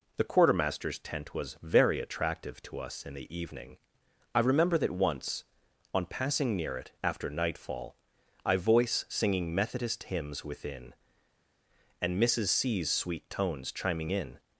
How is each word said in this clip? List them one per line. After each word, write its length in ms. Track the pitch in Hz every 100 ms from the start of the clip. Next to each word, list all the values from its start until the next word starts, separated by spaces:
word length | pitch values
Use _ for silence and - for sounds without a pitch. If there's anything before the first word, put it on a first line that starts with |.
| _ -
The 60 |
Quartermaster's 720 | - - 165 92 76 - 78 -
tent 380 | - 76 76
was 220 | 80 71 -
very 380 | 82 110 123 76
attractive 600 | - - 80 82 - 64
to 160 | - 69
us 260 | 65 -
in 80 | -
the 200 | 69 65
evening. 420 | 85 82 64 58 64 _ _ _ _ _
I 60 | 120
remember 400 | 120 143 175 165
that 100 | 117
once, 540 | 90 92 67 - - - _ _ _ _
on 140 | 95 90
passing 480 | - 135 - 131
near 200 | 98 76 65
it 140 | - _
after 260 | 87 - 78
nightfall, 680 | 73 85 82 - 62 60 _ _ _ _ _ -
I 120 | 92
voice 480 | 95 117 123 - -
singing 480 | - 104 95 85 87
Methodist 480 | 110 123 120 -
hymns 420 | - 90 73 73 73
within, 480 | 71 - 65 62 - _ _ _ _ _ _ _ _ _ _
and 180 | 92 90
Missus 300 | 120 - 98
C.'s 400 | - 131 104 78
sweet 400 | - 90 82 _
tones 420 | - 95 71 67
chiming 400 | - 95 82 80
in. 300 | 98 69 64 _